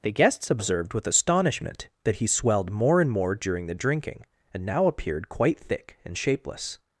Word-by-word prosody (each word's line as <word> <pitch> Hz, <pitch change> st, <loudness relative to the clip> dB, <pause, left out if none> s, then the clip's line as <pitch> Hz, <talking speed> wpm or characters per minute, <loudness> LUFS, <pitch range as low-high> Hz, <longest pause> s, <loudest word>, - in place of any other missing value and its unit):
The 105 Hz, -, -1 dB
guests 105 Hz, -, +3 dB
observed 90 Hz, -6 st, -1 dB
with 110 Hz, -1 st, -4 dB
astonishment 175 Hz, -4 st, +2 dB, 0.2 s
that -, -, +2 dB
he 115 Hz, -, -2 dB
swelled 105 Hz, -5 st, +2 dB
more 125 Hz, -, +4 dB
and 150 Hz, -7 st, +2 dB
more 95 Hz, -3 st, -1 dB
during 90 Hz, -4 st, -4 dB
the 85 Hz, -, -6 dB
drinking, 140 Hz, +9 st, -3 dB, 0.3 s
and 95 Hz, -1 st, -8 dB
now 180 Hz, -, +2 dB
appeared 165 Hz, -, -3 dB
quite -, -, +1 dB
thick -, -, -7 dB
and -, -, -10 dB
shapeless. -, -, -3 dB
110 Hz, 180 wpm, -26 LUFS, 95-155 Hz, 0.3 s, more